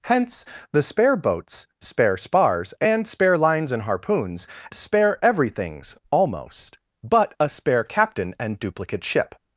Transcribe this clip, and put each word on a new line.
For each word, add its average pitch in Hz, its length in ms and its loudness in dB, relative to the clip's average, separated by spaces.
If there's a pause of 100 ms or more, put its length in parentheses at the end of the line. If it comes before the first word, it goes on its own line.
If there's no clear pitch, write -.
Hence, 247 400 0 (280)
the 147 100 4
spare 254 320 2
boats, 98 520 -4 (120)
spare 101 380 0
spars, 101 640 0
and 220 260 0
spare 185 300 2
lines 156 340 2
and 113 120 -2
harpoons, 101 640 -2 (260)
spare 208 480 0
everythings, 107 760 -2 (120)
almost, 120 680 -2 (260)
but 208 360 2
a 151 100 2
spare 120 340 0
Captain 104 560 -2
and 110 180 -4
duplicate 98 460 -8
ship. - 320 -2 (200)